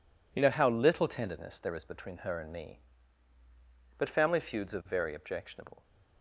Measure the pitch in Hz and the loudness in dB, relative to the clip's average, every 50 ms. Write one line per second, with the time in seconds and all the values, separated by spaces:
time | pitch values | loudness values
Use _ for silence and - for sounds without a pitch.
0 | _ - - _ _ _ - 123 139 139 131 - 147 127 117 113 123 156 170 - | _ -20 -20 _ _ _ 0 4 4 4 6 6 4 4 4 6 6 6 6 6
1 | 175 - - - 117 95 82 76 87 95 - - - 98 85 82 - - 82 - | 0 0 0 -4 -4 -4 -4 -8 -8 -14 -14 -6 -4 -4 -4 -4 -6 -10 -12 -10
2 | - - 90 90 - 101 87 85 80 78 82 85 78 - 52 - - _ _ _ | -10 -12 -12 -8 -4 -4 -4 -4 -4 -8 -8 -10 -10 -10 -14 -20 -20 _ _ _
3 | _ _ _ _ _ _ _ - - - - - - - - _ _ - - - | _ _ _ _ _ _ _ -20 -20 -20 -20 -20 -20 -20 -20 _ _ -20 -4 -4
4 | 143 135 - 160 156 160 175 160 - - - 110 101 92 104 95 - - 98 90 | -4 0 2 2 4 4 2 0 -2 -2 -4 -4 -4 -4 -6 -8 -6 -2 -2 0
5 | 85 80 73 76 - - 92 87 - - - - - - - - _ _ _ _ | 0 -2 -4 -8 -8 -6 -6 -6 -6 -10 -18 -16 -16 -18 -20 -20 _ _ _ _
6 | _ _ _ _ | _ _ _ _